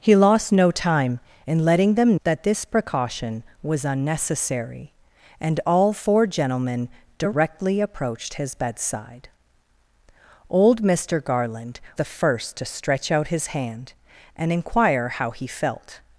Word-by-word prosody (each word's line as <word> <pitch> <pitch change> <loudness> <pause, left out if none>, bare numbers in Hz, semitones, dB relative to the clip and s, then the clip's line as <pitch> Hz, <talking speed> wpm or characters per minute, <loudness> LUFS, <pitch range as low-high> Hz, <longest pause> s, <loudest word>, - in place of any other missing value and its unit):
He 215 -2 +8
lost 220 +3 +6
no 185 -3 +6
time 145 -8 0 0.3
in 160 +3 +1
letting 190 +5 +5
them 235 -2 +5
that 165 +1 0
this 210 0 0
precaution 125 - -3 0.2
was 150 -1 -2
unnecessary, 135 - -2 0.5
and 160 +1 -1
all 190 +5 +4
four 210 +3 +3
gentlemen 125 - -2 0.3
directly 190 +2 0
approached 130 - -5
his 140 -2 -6
bedside. 120 +1 -6 1.2
Old 215 +5 +5
Mister 175 -2 +2
Garland 120 -3 -4
the - - -3
first - - -2
to - - -7
stretch 135 +1 -2
out 150 -1 +1
his 165 -3 -2
hand, 125 -3 -7 0.5
and 165 +1 -1
inquire 170 - +2
how 115 -2 -4
he 130 - -10
felt. 125 - -6
155 Hz, 130 wpm, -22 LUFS, 125-190 Hz, 1.2 s, He